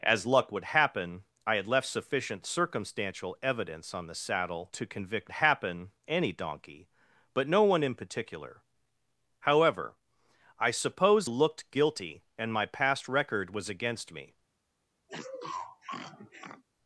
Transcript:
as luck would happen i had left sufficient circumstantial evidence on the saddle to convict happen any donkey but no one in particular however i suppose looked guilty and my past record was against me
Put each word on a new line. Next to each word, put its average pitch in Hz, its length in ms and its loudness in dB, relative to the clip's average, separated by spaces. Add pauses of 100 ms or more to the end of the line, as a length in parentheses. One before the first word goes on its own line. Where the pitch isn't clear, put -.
as 107 220 4
luck 123 260 4
would 98 120 -4
happen 101 600 0 (220)
i 110 100 2
had 98 120 -2
left 127 200 2
sufficient 117 580 -4
circumstantial 104 960 -4
evidence 92 520 -4
on 90 140 -6
the 82 80 -12
saddle 87 580 -4
to - 120 -6
convict 101 460 -6
happen 95 600 0 (180)
any 151 240 0
donkey 78 560 -10 (440)
but 135 140 2
no 190 160 6
one 185 200 6
in 123 120 0
particular 85 680 -10 (760)
however 143 540 4 (640)
i 120 120 2
suppose 185 580 4
looked 135 460 0
guilty 135 520 0 (140)
and 113 160 -4
my 107 140 2
past 135 420 0
record 107 460 0
was 101 140 -4
against 110 440 -6
me 71 240 -14 (2500)